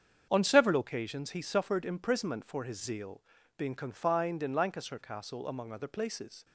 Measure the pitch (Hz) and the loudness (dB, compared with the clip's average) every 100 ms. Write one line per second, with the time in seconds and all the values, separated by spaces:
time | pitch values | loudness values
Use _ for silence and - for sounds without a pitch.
0 | _ _ _ 196 190 277 233 147 - 123 | _ _ _ 4 10 8 8 4 2 -4
1 | 113 139 143 180 147 202 - 190 180 180 | -4 -6 -6 -8 0 0 2 -2 -2 -4
2 | 226 240 190 113 - 143 123 107 - 107 | 0 0 0 -4 -6 -8 -6 -8 -6 -6
3 | 98 98 _ _ _ - 143 127 135 - | -8 -12 _ _ _ -6 -6 -4 -8 -2
4 | 170 170 170 170 143 139 185 156 - 123 | 0 2 0 -2 -2 0 0 -2 -10 -12
5 | - 104 - 123 131 131 117 110 143 - | -10 -10 -8 -8 -6 -6 -8 -8 -8 -6
6 | 220 - 107 - - | -6 -6 -12 -14 -20